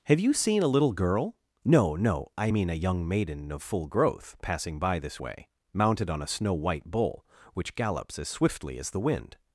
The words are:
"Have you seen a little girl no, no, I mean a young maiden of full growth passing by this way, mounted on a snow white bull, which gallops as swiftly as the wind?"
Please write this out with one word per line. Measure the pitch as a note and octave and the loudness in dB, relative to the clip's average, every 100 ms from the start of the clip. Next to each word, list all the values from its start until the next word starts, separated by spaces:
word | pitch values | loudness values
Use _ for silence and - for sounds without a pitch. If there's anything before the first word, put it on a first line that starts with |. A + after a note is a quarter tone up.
"Have | - D3+ | 4 4
you | A3+ | 4
seen | D4 - G#3+ | 2 2 2
a | D#3+ | 4
little | C3+ D3 | 4 4
girl | F#2 F2+ G2+ F#3 - _ _ | 2 2 2 -2 -8 _ _
no, | - D#3 F2+ | 4 6 6
no, | D#2 A2+ D2+ - | 2 0 0 -4
I | - G#2+ | -2 0
mean | G#2+ F2+ | 2 0
a | |
young | D#2+ F#2 F2+ E2+ | 0 0 0 0
maiden | G2+ F2+ D2 D2 | 0 -2 -6 -8
of | D2 | -8
full | - G2 D2+ | -4 -4 -2
growth | G#2 D3+ - - - | 2 2 0 -14 -10
passing | - E2 F2 D2+ | -6 -4 -4 -2
by | F2+ F2 | 0 0
this | D2 - | -4 -8
way, | B1+ G1+ - _ _ | -10 -10 -18 _ _
mounted | F#2 G#2+ A2 F2+ | 0 2 2 -2
on | D2+ | -4
a | D2 | -4
snow | - G#2 | -4 -2
white | E2+ E2+ D#2 | 0 -2 -4
bull, | - A2+ G2+ - _ - - | -4 -2 -2 -4 _ -20 -12
which | - - - | -8 -6 -4
gallops | A2+ D#2 - - | -2 -2 -6 -10
as | D2 | -8
swiftly | - D#3+ - D2+ B1+ | 0 0 0 -10 -8
as | - | -6
the | F#2+ | -4
wind?" | B2+ G2 - - _ | -2 -2 -6 -20 _